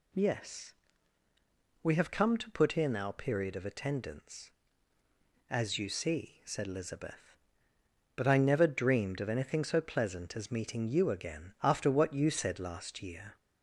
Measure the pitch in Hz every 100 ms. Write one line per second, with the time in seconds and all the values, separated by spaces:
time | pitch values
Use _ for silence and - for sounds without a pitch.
0 | _ 190 196 135 - - - _ _ _
1 | _ _ _ _ _ _ _ _ 165 160
2 | 165 - 214 233 - - 151 160 151 107
3 | 101 - - 104 95 92 98 - 139 143
4 | 85 73 _ - - _ _ _ _ _
5 | _ _ _ _ _ 127 110 - 101 -
6 | 160 160 - _ - - 98 95 90 -
7 | - - - _ _ _ _ _ _ _
8 | _ - 127 135 135 143 165 135 123 131
9 | 98 95 101 120 131 156 147 165 - -
10 | 110 90 90 117 104 117 107 120 113 147
11 | 180 92 87 76 87 - 139 151 147 135
12 | 160 139 151 - 98 90 90 87 - -
13 | 95 85 101 - _ _